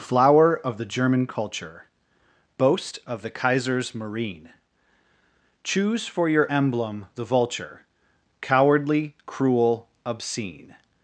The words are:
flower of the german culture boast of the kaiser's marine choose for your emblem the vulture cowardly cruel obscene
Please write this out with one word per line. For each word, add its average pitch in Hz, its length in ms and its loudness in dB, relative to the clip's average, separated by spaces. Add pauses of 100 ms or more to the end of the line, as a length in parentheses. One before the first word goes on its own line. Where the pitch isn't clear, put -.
flower 151 640 4
of 117 140 -4
the 117 60 -6
german 127 420 0
culture 95 580 -10 (720)
boast 147 480 0
of 120 160 -10
the 107 80 -10
kaiser's 127 640 -2
marine 107 560 -10 (1120)
choose 208 440 -2
for 170 200 -2
your 151 240 2
emblem 120 560 -2 (100)
the 120 100 -8
vulture 120 560 -2 (600)
cowardly 147 720 2 (120)
cruel 120 640 0 (180)
obscene 110 680 -10 (280)